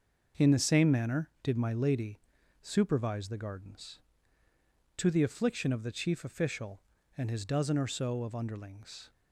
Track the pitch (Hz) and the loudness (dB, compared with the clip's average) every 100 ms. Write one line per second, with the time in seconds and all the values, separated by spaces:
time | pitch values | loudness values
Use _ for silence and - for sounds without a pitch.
0 | _ _ _ - 143 139 - 156 160 127 | _ _ _ 4 6 6 4 6 6 4
1 | 113 139 160 _ 135 117 117 113 139 131 | 2 -2 -4 _ -2 0 0 0 0 0
2 | 107 104 _ _ _ _ - - 202 139 | -2 -10 _ _ _ _ -2 0 2 2
3 | 113 104 98 113 107 98 98 104 - - | 0 -4 -6 -8 -8 -10 -14 -18 -18 -20
4 | _ _ _ _ _ _ _ _ _ - | _ _ _ _ _ _ _ _ _ 0
5 | 180 165 143 - 233 - 139 120 117 - | 2 4 2 2 -2 0 -2 -2 -4 -4
6 | 175 170 - - 156 - 107 101 _ _ | -4 -2 -6 -4 -4 -4 -10 -14 _ _
7 | _ - 117 113 101 143 147 147 131 - | _ -6 -4 -4 -2 -2 0 0 -2 -4
8 | 127 120 117 120 113 107 101 98 110 - | -4 -2 -4 -6 -6 -8 -12 -16 -18 -18
9 | - _ _ | -20 _ _